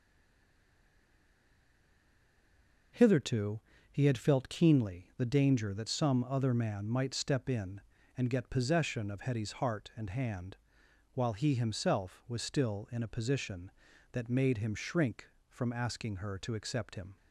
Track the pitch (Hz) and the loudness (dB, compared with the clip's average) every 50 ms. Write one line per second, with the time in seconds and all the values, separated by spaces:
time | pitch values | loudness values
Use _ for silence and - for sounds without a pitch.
0 | _ _ _ _ _ _ _ _ _ _ _ _ _ _ _ _ _ _ _ _ | _ _ _ _ _ _ _ _ _ _ _ _ _ _ _ _ _ _ _ _
1 | _ _ _ _ _ _ _ _ _ _ _ _ _ _ _ _ _ _ _ _ | _ _ _ _ _ _ _ _ _ _ _ _ _ _ _ _ _ _ _ _
2 | _ _ _ _ _ _ _ _ _ _ _ _ _ _ _ _ _ _ - - | _ _ _ _ _ _ _ _ _ _ _ _ _ _ _ _ _ _ 6 6
3 | 240 220 196 143 - - 127 110 101 104 104 110 _ _ - - _ _ - 147 | 8 8 8 4 4 0 -2 -2 0 -2 -4 -6 _ _ -20 -20 _ _ 0 2
4 | 139 143 135 - - 151 143 131 - - - - 170 165 151 135 113 98 90 87 | 4 4 2 4 4 4 4 4 2 -4 0 4 6 8 8 6 4 0 -6 -12
5 | - _ _ - 127 117 143 143 139 139 135 120 110 101 98 104 113 - - - | -16 _ _ -4 -2 2 4 4 6 6 4 4 2 -2 -4 -6 -6 -6 -2 0
6 | 160 143 131 123 123 123 139 135 131 131 120 117 113 110 104 98 101 107 117 131 | 2 2 2 2 2 0 0 0 2 2 2 2 0 0 -2 -4 -4 -2 -2 -2
7 | 135 135 131 - - - 143 123 - - 127 113 98 92 98 101 - _ _ _ | -2 -2 -4 -6 -2 0 -2 0 0 -2 -2 -2 -2 -6 -10 -14 -16 _ _ _
8 | _ _ _ - 127 120 127 127 - _ - 131 123 120 165 170 147 - - 127 | _ _ _ -2 0 0 0 -2 -4 _ -2 0 2 4 2 2 2 0 -4 -4
9 | 101 101 101 95 - 131 123 113 107 101 - - 143 123 110 101 _ - _ 117 | -4 -4 -6 -6 -4 -4 -4 -2 -4 -6 -6 -4 -2 -2 -2 -4 _ -14 _ -10
10 | 110 95 92 127 131 117 104 90 87 95 - _ _ _ _ _ _ _ _ _ | -8 -6 -4 -4 -4 -4 -4 -6 -10 -12 -16 _ _ _ _ _ _ _ _ _
11 | _ _ _ 131 123 117 110 98 147 151 139 117 120 110 107 - - 185 151 107 | _ _ _ -2 -2 -2 0 0 0 2 2 2 0 -2 -2 0 0 2 2 2
12 | 95 90 - - _ - 120 110 - - - 156 135 113 104 101 110 - 120 117 | 0 -6 -14 -20 _ -8 -8 -6 -6 -4 -2 0 0 0 -2 -6 -8 -8 -6 -6
13 | 117 104 - 120 110 120 139 131 - - 101 87 90 98 _ _ _ - - - | -6 -6 -6 -6 -2 -2 -2 -2 -2 -8 -10 -10 -12 -16 _ _ _ -20 -20 -20
14 | _ _ - 123 120 117 120 131 135 135 127 107 113 113 104 - - - - 175 | _ _ -8 -8 -4 0 0 2 2 2 0 0 -2 -4 -4 -6 -8 -4 0 2
15 | 156 113 98 - - - _ _ _ _ _ - 127 120 120 120 120 113 - - | 2 0 0 -6 -16 -20 _ _ _ _ _ -4 -4 -2 -2 -2 -4 -4 -4 -6
16 | - 117 101 90 101 104 98 95 - - 117 107 - - - 120 101 - - 107 | -6 -6 -6 -6 -6 -8 -8 -8 -6 -6 -6 -6 -6 -6 -6 -6 -6 -6 -10 -14
17 | 87 98 101 _ _ _ | -14 -14 -16 _ _ _